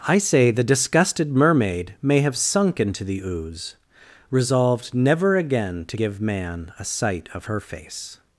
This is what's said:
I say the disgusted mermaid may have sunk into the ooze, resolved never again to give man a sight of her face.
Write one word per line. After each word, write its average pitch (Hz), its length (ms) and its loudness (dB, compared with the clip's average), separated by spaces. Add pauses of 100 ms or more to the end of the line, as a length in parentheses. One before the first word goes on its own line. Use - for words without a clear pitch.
I 170 100 4
say 135 320 4
the 117 140 0
disgusted 147 720 0
mermaid 107 640 2
may 143 200 4
have 143 140 0
sunk 202 440 0
into 101 240 -2
the 95 180 -6
ooze, 82 540 -8 (560)
resolved 123 640 2
never 160 400 2
again 110 540 -2
to - 80 -8
give 104 280 -4
man 87 580 -4
a 104 60 -12
sight 95 480 -4
of - 140 -10
her 107 160 -4
face. - 580 -16 (200)